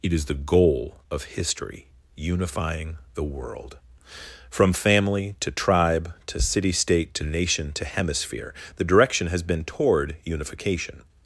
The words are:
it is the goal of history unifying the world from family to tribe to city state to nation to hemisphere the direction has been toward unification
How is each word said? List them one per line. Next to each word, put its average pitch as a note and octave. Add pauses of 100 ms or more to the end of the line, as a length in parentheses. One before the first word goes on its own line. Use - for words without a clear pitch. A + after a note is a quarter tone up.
it F2
is D#2
the -
goal C#2+ (100)
of D2
history - (280)
unifying D#2+ (160)
the D#2
world C2 (720)
from F#2+
family G2+
to -
tribe E2+ (120)
to -
city F#2+
state E2+
to -
nation D#2+
to -
hemisphere - (240)
the G2
direction F#2
has E2+
been E2
toward D#2
unification - (220)